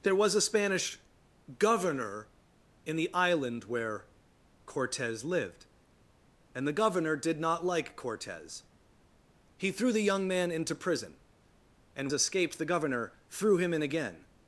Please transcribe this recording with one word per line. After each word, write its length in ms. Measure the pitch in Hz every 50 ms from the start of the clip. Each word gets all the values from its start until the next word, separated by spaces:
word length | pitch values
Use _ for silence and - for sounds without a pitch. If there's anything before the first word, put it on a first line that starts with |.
| -
There 120 | 202 190
was 180 | 196 214 202 180
a 80 | 214
Spanish 580 | - - - 214 202 202 190 175 - - - - - - _ _ _ _ _ _ _ - 127
Governor 720 | - 202 214 233 202 180 180 143 131 117 104 98 107 107 - - - _ _ _ _ _ _ _ _ -
in 100 | 160 156
the 180 | 165 160 180 -
island 520 | 180 180 175 175 156 135 120 117 120 101
where 400 | 101 120 120 113 110 107 98 - - - - _ _ _ _ _ _ _ _ -
Cortez 580 | - - 143 127 123 - - 127 117 113 107 117
lived, 440 | 160 185 170 113 90 - - - _ _ _ _ _ _ _ _ _ _ _ _ _ _ _ _ _ -
and 120 | 127 135
the 60 | 147 147
Governor 420 | 202 220 220 175 185 160 156 156
did 240 | 143 123 165 160 147
not 240 | 165 165 165 170 170
like 320 | 180 180 165 - - -
Cortez. 680 | - - 123 110 - - - 90 80 78 - - - - _ _ _ _ _ _ _ _ _ _ _ _ _ _ _ _ _ _
He 140 | - 185 196
threw 200 | - - 226 254
the 100 | 214 220
young 260 | 208 196 196 196 190
man 220 | 190 185 180 180 175
into 240 | 165 160 165 - 160
prison, 440 | - - 185 165 - 107 85 - - - _ _ _ _ _ _ _ _ _ _ _ _ _ _
and 160 | 135 135 139
escaped, 460 | 147 139 - - - 190 175 156 - -
the 60 | 165
Governor 480 | 151 175 170 151 143 127 120 113 - - - _ _
threw 300 | - - 190 220 196 170
him 160 | 180 175 170
in 80 | 156
again. 440 | 151 139 147 165 143 104 85 - - - _ _ _